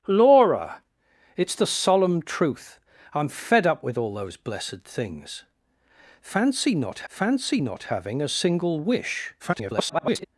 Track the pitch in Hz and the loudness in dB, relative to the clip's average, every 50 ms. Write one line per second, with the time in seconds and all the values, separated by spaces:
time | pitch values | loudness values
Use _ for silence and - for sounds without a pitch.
0 | _ - 196 202 233 269 277 269 240 185 131 95 82 85 - - _ _ _ _ | _ 2 4 6 8 8 8 8 8 6 2 0 -2 -8 -12 -16 _ _ _ _
1 | _ _ _ _ _ _ _ - 180 - - - 208 - - - - 190 185 196 | _ _ _ _ _ _ _ -4 -4 -4 0 -2 0 0 0 0 2 4 4 4
2 | 190 180 175 170 160 - - - 180 147 117 - - - - _ _ _ _ _ | 4 2 2 0 -2 -6 -2 0 0 0 0 -4 -12 -20 -20 _ _ _ _ _
3 | - - - 147 147 139 - - - - 233 233 175 170 151 - - 127 117 123 | -20 -8 -4 -4 -4 -4 -6 -10 0 2 2 4 4 2 0 0 -4 -4 -2 -2
4 | 117 107 101 104 101 92 87 - _ 120 107 95 - - 101 90 _ - - - | -2 -2 -4 -6 -8 -8 -10 -12 _ -8 -8 -6 -8 -10 -10 -12 _ -10 -6 -6
5 | 120 98 80 73 - - - - - _ _ _ _ _ _ _ _ _ _ _ | -6 -6 -8 -12 -14 -14 -16 -16 -18 _ _ _ _ _ _ _ _ _ _ _
6 | - - - _ _ - - 196 233 277 262 - - 302 214 151 120 98 - - | -20 -20 -20 _ _ -2 0 2 2 2 0 0 0 0 0 0 -2 -4 -8 -10
7 | - - - - 185 220 269 254 - - 311 233 143 110 90 - - - 120 98 | -14 -14 -4 -2 0 0 0 0 0 -2 -2 0 0 -2 -6 -8 -6 -6 -6 -4
8 | 87 98 113 139 147 131 - - - 180 170 170 175 175 170 156 147 208 254 - | -4 -6 -4 -4 -4 -4 -2 0 0 0 0 0 0 -2 -2 -2 -2 -2 -2 -2
9 | - - - - - - - _ - - 180 - 107 95 - 104 - - - - | -2 -6 -8 -8 -8 -12 -14 _ -4 -4 -4 -4 -4 -4 -2 -2 -2 0 -4 -2
10 | - - - - - _ _ | 0 0 -2 -2 -6 _ _